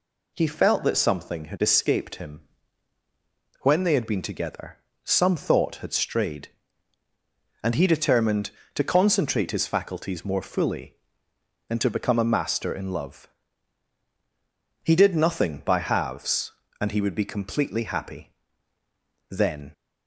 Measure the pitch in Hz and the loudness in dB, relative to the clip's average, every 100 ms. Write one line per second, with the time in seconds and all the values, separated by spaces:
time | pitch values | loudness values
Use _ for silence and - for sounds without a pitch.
0 | _ _ _ - 160 - 190 220 139 - | _ _ _ -2 -2 4 2 4 0 2
1 | - 92 - 85 78 98 107 - - 120 | 0 0 -4 -8 -6 -2 2 2 2 -2
2 | - - 82 76 _ _ _ _ _ _ | -2 -10 -10 -12 _ _ _ _ _ _
3 | _ _ _ _ _ _ 139 156 185 143 | _ _ _ _ _ _ 2 4 4 0
4 | 113 101 87 90 82 - - - _ _ | 2 -4 -4 -6 -8 -8 -14 -16 _ _
5 | - - 190 165 - 123 78 - 85 - | -4 0 2 0 2 2 2 -6 -8 -6
6 | - 117 98 73 - _ _ _ _ _ | -2 -2 -2 -6 -12 _ _ _ _ _
7 | _ _ _ _ _ _ 104 113 180 160 | _ _ _ _ _ _ -2 2 2 2
8 | - 123 113 104 101 - _ - 143 180 | 4 4 4 0 -4 -12 _ -4 2 4
9 | 202 202 147 123 90 98 - 98 - 92 | 4 2 0 0 0 -2 -2 -4 -4 -8
10 | - 87 101 95 - - 151 78 62 _ | -6 -6 -2 -2 -2 -2 0 -2 -8 _
11 | _ _ _ _ _ _ _ 117 127 107 | _ _ _ _ _ _ _ 0 0 0
12 | - 117 117 104 82 - 90 82 95 87 | 2 2 2 0 0 -4 -4 -4 -4 -4
13 | 71 - - _ _ _ _ _ _ _ | -6 -12 -20 _ _ _ _ _ _ _
14 | _ _ _ _ _ _ _ _ - 160 | _ _ _ _ _ _ _ _ 2 6
15 | 196 165 160 - 87 71 95 90 85 107 | 6 6 0 2 -2 0 0 0 2 0
16 | 71 65 - - - _ _ _ 104 104 | 0 -6 -6 -6 -6 _ _ _ -2 0
17 | 98 90 101 101 98 - 143 107 107 90 | -2 -2 -4 -6 -4 -4 -2 -4 -4 -6
18 | - 76 - _ _ _ _ _ _ _ | -6 -16 -16 _ _ _ _ _ _ _
19 | _ _ _ 95 101 76 73 - _ _ | _ _ _ 0 0 0 -12 -16 _ _